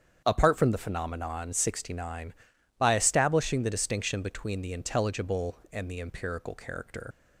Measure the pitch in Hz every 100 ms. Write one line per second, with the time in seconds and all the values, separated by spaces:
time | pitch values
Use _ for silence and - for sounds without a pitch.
0 | _ _ - 110 160 156 135 104 - 85
1 | 82 85 82 82 85 87 - - - 87
2 | 85 82 82 - - _ _ _ 123 110
3 | - 143 139 156 - 135 113 104 - 104
4 | - 101 95 - 107 98 92 90 - 123
5 | 107 101 95 95 87 - - 104 90 90
6 | 85 - 90 85 - - - 87 - -
7 | - - _ _